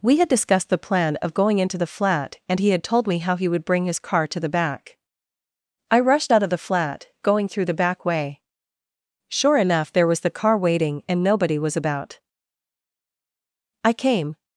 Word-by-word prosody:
We 260 +6 +5
had 350 -1 +3
discussed 195 -7 +2
the 185 - +1
plan 170 -5 -1
of 165 - -6
going 200 +1 +2
into 185 0 -1
the 175 -1 -2
flat 175 -6 -2
and 185 0 0
he 205 +1 +3
had 180 -4 +1
told 235 0 0
me 175 -3 0
how 180 +2 -1
he 185 0 -2
would 170 -2 -2
bring 180 -1 +1
his 170 -2 -2
car 165 -4 0
to 165 - -6
the 160 -2 -3
back. 170 - -3 0.9
I 230 - +7
rushed 265 +1 +3
out 220 -2 +6
of 195 - -1
the 180 - -1
flat, 170 -5 -3
going 205 0 +1
through 195 -1 -3
the 175 - -1
back 180 +2 -1
way. 150 -5 -2 0.9
Sure 285 +1 +3
enough 170 -6 +1
there 175 -2 +4
was 170 0 +1
the 175 - -1
car 220 +4 +2
waiting 170 -6 0
and 180 -1 0
nobody 185 -6 +2
was 155 +1 -3
about. 150 -3 -4 1.7
"I 225 - +5
came 220 - -1
180 Hz, 200 wpm, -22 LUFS, 165-205 Hz, 1.7 s, I